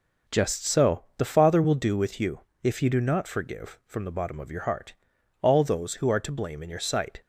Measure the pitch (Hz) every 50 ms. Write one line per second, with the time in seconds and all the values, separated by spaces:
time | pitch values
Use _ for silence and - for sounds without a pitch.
0 | _ _ _ _ _ _ - 110 98 - - - - - - 151 139 101 82 -
1 | - _ _ - 131 - - 156 156 160 165 170 156 156 151 135 120 110 101 101
2 | 98 98 - - 107 92 71 - _ _ _ _ - 127 - - 139 123 131 127
3 | 123 123 139 120 117 - - 104 82 - - - - - - _ _ _ - 113
4 | 101 90 85 92 87 82 78 76 69 62 76 87 - 120 104 - - - - _
5 | _ _ _ _ _ _ _ _ - 123 135 151 151 139 101 82 87 90 - -
6 | 135 127 107 107 - - 147 135 107 85 76 73 80 85 85 85 - - - 110
7 | 82 - _ - _